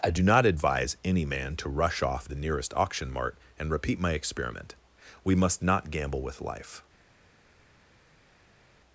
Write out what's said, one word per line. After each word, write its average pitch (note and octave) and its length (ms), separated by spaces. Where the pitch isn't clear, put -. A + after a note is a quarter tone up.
I - 60
do F2 140
not A#2 240
advise C#2 560
any F2+ 220
man C2+ 320
to D2 120
rush D2+ 320
off C2 260
the - 80
nearest D2 400
auction E2+ 340
mart B1+ 300
and D#2 140
repeat - 280
my F2 120
experiment. - 640
We F#2+ 100
must F#2 300
not F#2 260
gamble C#2 320
with C2 180
life. - 440